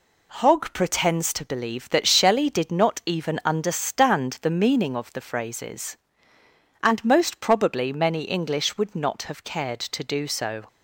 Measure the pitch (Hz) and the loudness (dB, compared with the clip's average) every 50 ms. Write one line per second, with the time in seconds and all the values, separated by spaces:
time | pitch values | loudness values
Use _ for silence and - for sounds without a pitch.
0 | _ _ _ _ _ _ - - - 269 330 311 - - _ - 185 170 - - | _ _ _ _ _ _ -8 4 6 6 6 6 2 -10 _ -2 -2 0 0 0
1 | - 175 170 165 165 - - - 151 _ 139 123 120 117 117 127 - - - 156 | 2 2 2 2 -2 -2 -4 -6 -6 _ -6 -4 -4 -6 -6 -8 -4 0 0 0
2 | - - - - - 185 214 262 294 285 - 180 160 - 170 175 214 233 - - | 2 4 4 6 6 6 4 4 0 0 0 0 -2 0 2 2 2 2 2 -2
3 | _ 170 170 165 - - 156 - - 156 156 160 156 175 175 - - - - - | _ -4 -6 -4 -4 -4 -6 -2 -2 -2 -2 0 -2 -2 -4 -4 -6 -6 2 4
4 | 269 254 208 156 170 170 - - - 160 165 175 196 240 285 254 190 139 127 120 | 4 4 4 2 0 -4 -6 -4 -4 -2 0 2 2 2 2 2 0 0 -2 -6
5 | 120 - _ 131 - - - 120 117 113 117 - 123 120 110 110 - - - _ | -8 -6 _ -12 -10 -6 -6 -4 -4 -6 -10 -10 -12 -12 -10 -10 -12 -12 -12 _
6 | _ _ _ _ _ _ _ _ _ _ _ _ _ _ _ _ - 226 226 214 | _ _ _ _ _ _ _ _ _ _ _ _ _ _ _ _ 0 0 0 2
7 | - 226 269 339 339 - - _ - - 226 214 214 165 - 127 127 131 139 147 | 4 4 4 4 4 2 -4 _ 2 2 4 4 4 0 0 -2 -4 -4 -2 0
8 | 165 165 160 160 143 - - 180 165 147 147 143 147 - - - 208 202 _ 170 | 0 0 0 -2 -4 -4 -4 -4 -2 -2 -2 -2 -2 -4 -2 -4 -4 -4 _ -2
9 | 147 131 - - - - 151 - _ - - 170 143 127 117 120 - - - - | -2 -2 -4 -4 -10 -12 -12 -12 _ -10 -6 -6 -6 -6 -6 -8 -8 -10 -8 -8
10 | 143 - 147 143 147 143 - - 131 107 110 110 107 - _ _ | -6 -4 -4 -4 -4 -4 -6 -4 -4 -6 -6 -8 -12 -16 _ _